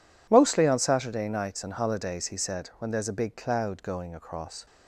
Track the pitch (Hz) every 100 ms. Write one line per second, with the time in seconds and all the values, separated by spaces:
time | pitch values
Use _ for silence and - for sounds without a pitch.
0 | _ _ _ 226 285 - 156 127 - 131
1 | 127 110 104 110 98 - 95 98 113 107
2 | 92 87 - 98 - 90 - - 113 110
3 | 107 101 110 - - 120 107 92 - 90
4 | 87 82 - 82 80 - - _